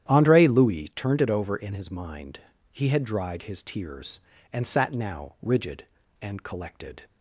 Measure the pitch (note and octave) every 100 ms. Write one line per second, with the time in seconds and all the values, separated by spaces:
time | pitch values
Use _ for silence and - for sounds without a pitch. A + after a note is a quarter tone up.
0 | - C#3 D3+ E3 E3 A#2+ B2 E2 D2+ -
1 | B2+ C#3+ C3 G#2+ G2+ G2+ G#2 G2+ F#2 F2+
2 | E2+ D2+ C#2 - _ _ _ - C3+ D3
3 | A#2+ G#2 F2+ F2 - F#2+ - A2 E2 C2+
4 | - - _ _ _ A#2+ A#2+ C#3+ B2+ B2+
5 | G#2+ D#2+ C#2+ _ G#2+ B2 F2+ C#2+ - _
6 | _ _ G#2 G2 - F#2 F2 _ C#2 B1+
7 | - _